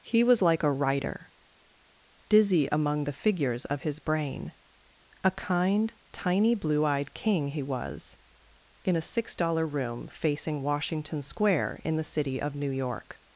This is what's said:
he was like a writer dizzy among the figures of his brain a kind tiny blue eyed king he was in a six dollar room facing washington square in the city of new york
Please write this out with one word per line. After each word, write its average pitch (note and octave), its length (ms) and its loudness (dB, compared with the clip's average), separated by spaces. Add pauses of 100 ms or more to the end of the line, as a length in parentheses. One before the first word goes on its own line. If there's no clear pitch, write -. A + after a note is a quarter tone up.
he A#3 220 2
was A#3+ 180 6
like E3 220 4
a D3 80 4
writer C#3 600 -2 (960)
dizzy G3+ 440 6
among D3+ 320 0
the C#3+ 80 -2
figures C#3 540 0
of C#3+ 160 -4
his D3 180 -4
brain D#3 540 -4 (720)
a F#3 80 4
kind F#3+ 640 0 (180)
tiny G3+ 440 2
blue D3+ 300 0
eyed C#3+ 280 -2
king E3 360 0
he C#3+ 120 -4
was B2+ 540 -6 (680)
in F3+ 120 2
a E3 60 0
six - 340 -2
dollar E3 320 0
room B2 400 -4
facing D3 560 -2
washington D3 580 -4
square C#3+ 600 0
in D#3+ 140 0
the D#3+ 60 -2
city C#3+ 380 -2
of C#3+ 140 -4
new C#3+ 160 -2
york B2+ 500 -6 (140)